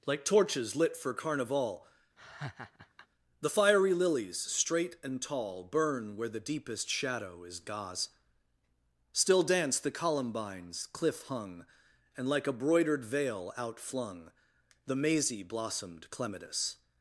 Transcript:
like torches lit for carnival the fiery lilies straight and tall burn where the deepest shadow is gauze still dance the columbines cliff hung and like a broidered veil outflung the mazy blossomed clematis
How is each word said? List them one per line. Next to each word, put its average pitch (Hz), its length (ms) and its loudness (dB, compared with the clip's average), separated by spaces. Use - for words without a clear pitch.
like 143 200 -2
torches 147 500 4
lit 160 220 2
for 131 160 -4
carnival 127 720 -2
the 147 100 0
fiery 202 460 6
lilies 151 440 2
straight - 640 0
and 131 200 -6
tall 101 420 -4
burn 120 540 -2
where 113 100 -2
the 110 140 -6
deepest 135 480 -6
shadow 104 560 -4
is 87 160 -14
gauze 101 480 -6
still 185 300 6
dance 165 360 2
the 139 120 -2
columbines 110 960 -4
cliff - 400 -2
hung 98 420 -8
and 127 100 -4
like 143 200 2
a 139 60 2
broidered 147 520 4
veil 110 520 -2
outflung 113 760 -6
the 135 80 0
mazy 139 480 2
blossomed 95 680 -6
clematis 95 680 -6